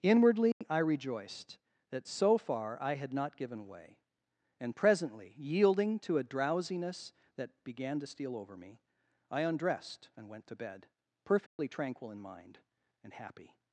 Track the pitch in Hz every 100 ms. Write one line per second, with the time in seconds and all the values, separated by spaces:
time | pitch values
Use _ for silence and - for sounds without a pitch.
0 | 185 233 233 220 226 - - 160 160 147
1 | 131 113 98 - - - _ _ _ 131
2 | - - 196 220 - 120 107 120 135 143
3 | 139 135 143 - 127 113 101 90 78 104
4 | _ _ _ _ _ _ 120 - 202 190
5 | 160 110 92 147 143 175 202 190 208 220
6 | - 156 123 135 139 170 175 180 175 180
7 | - _ _ - 123 _ - 120 131 147
8 | 143 - 135 120 101 92 90 113 _ _
9 | _ _ _ 135 165 160 175 139 - -
10 | - - 107 107 - 110 113 95 - _
11 | _ _ - 202 - - 143 - 135 123
12 | 117 104 98 90 90 87 _ _ _ _
13 | 101 - 110 - 82 _ _